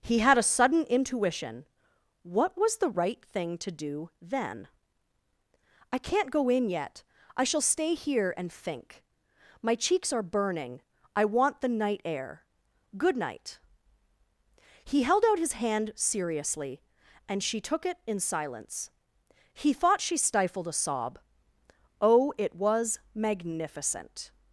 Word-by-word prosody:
He 235 0 +2
had 270 +4 +8
a 235 - +5
sudden 250 +9 +6
intuition 200 - -1 0.6
what 225 - 0
was 440 +3 +2
the 385 -6 +1
right 195 - -2
thing 170 -4 -5
to 195 - -7
do 150 0 -8
then. 230 +11 -6 1.2
"I 255 - -1
can't 390 +9 -1
go 290 -5 +2
in 245 -3 +3
yet. 175 - -6 0.3
I 255 - +3
shall 300 +3 +2
stay 320 +5 +3
here 230 - -1
and 180 -1 -7
think. - - -11 0.6
My 230 +1 +1
cheeks 365 +5 +2
are 215 -8 -3
burning. 160 -11 -2 0.3
I 205 - +4
want 255 +7 +2
the 260 - 0
night 210 -4 -1
air. 145 -6 -7 0.5
Good 365 - +2
night." - - -7 1.2
He 280 -1 +2
held 385 - +5
out 430 -4 +5
his 330 -4 0
hand 215 -1 -2
seriously, 155 - -1 0.5
and 200 0 -3
she 220 +2 -1
took 320 - -3
it 360 -1 -3
in 215 -3 -3
silence. 145 - -4 0.6
He 295 -1 +2
thought 365 +7 +4
she 345 - -1
stifled 190 - +2
a 170 - -6
sob. - - -1 0.8
Oh, 235 +7 +6
it 205 - -2
was 220 +4 +1 0.2
magnificent! 165 -9 -4
220 Hz, 140 wpm, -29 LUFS, 175-275 Hz, 1.2 s, had